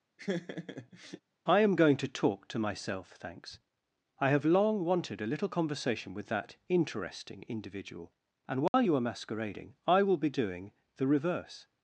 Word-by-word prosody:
"I 200 - +8
am 200 -5 +5
going 155 -5 +7
to 135 -2 -3
talk 100 -2 -1
to - - -5
myself, 100 -3 -5
thanks. - - -14 0.6
I 135 -1 +3
have 145 0 +3
long 195 +4 +4
wanted 175 -8 -1
a 105 - -3
little 155 - -2
conversation 150 - -3
with 105 +1 -10
that - - -4
interesting 175 -4 -2
individual, 100 -6 -10 0.4
and 135 +1 -2
while 255 +9 +4
you 175 - +4
are 135 - +2
masquerading, 110 -3 -6
I 190 - +7
will 195 -2 +4
be 155 -2 0
doing 95 -5 -4 0.3
the 135 - 0
reverse. 150 +4 -1
140 Hz, 150 wpm, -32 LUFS, 105-175 Hz, 0.6 s, I